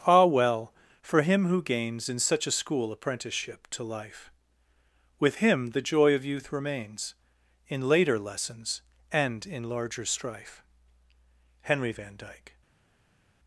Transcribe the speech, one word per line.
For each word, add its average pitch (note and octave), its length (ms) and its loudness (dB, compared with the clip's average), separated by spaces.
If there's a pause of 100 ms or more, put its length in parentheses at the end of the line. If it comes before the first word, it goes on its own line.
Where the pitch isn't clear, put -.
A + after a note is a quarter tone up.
Ah, F3+ 180 10
well B2 480 2 (280)
for D#3 200 4
him F#3+ 240 4
who F3+ 160 2
gains A#2 480 -2
In B2 100 -4
such - 280 0
a C3 40 -4
school A#2 400 -2
apprenticeship A#2 800 -8
to B2 120 -8
life: G#2+ 480 -12 (880)
With C#3+ 160 4
him C#3 360 2
the C#3 100 -2
joy D3 340 4
of C3+ 100 -4
youth C#3 260 -8
remains C3+ 640 -8 (520)
In C3+ 220 -4
later D3+ 280 4
lessons G2+ 640 -8 (300)
and B2+ 340 -2
in C#3+ 180 -10
larger A#2 420 -6
strife! - 580 -8 (1000)
Henry C3+ 280 -2
Van G2+ 240 -14
Dyke. - 400 -18 (920)